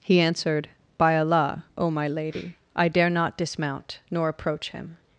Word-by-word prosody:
He 185 -4 +5
answered, 165 -2 +1 0.3
"By 160 -1 +5
Allah, 160 +1 +2
O 170 -1 +1
my 150 -1 -1
lady, 155 +3 -6 0.2
I 175 0 +4
dare 175 +1 +4
not 170 -1 0
dismount 150 -4 -5
nor 165 -2 0
approach 155 -1 -4
him." 170 -4 -13
165 Hz, 160 wpm, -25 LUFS, 155-170 Hz, 0.3 s, He